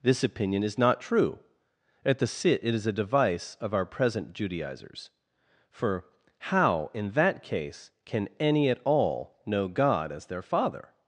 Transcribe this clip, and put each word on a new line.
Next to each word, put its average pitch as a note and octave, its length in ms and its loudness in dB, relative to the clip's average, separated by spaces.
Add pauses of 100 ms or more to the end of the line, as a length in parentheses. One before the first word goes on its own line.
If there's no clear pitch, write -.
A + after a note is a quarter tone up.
This B2+ 220 4
opinion G2+ 400 0
is G#2 140 -2
not B2 240 4
true; G3 380 2 (640)
at C3+ 140 2
the B2+ 80 0
sit - 360 0
it A#2 120 0
is G#2+ 120 -2
a A2 60 0
device G#2 640 0
of G#2+ 180 -6
our F#2+ 120 0
present G#2 480 -2
Judaizers. D2+ 760 -8 (600)
For F#2+ 360 -4 (340)
how A2+ 540 0
in G#2 180 -4
that D3+ 320 2
case D2+ 480 -6 (140)
can G#2 240 -2 (120)
any D3+ 300 4
at A#2+ 140 0
all G2 640 0
know G2+ 220 0
God F2+ 440 0
as D2+ 140 -12
their F2+ 160 -8
Father F#3 520 -4 (140)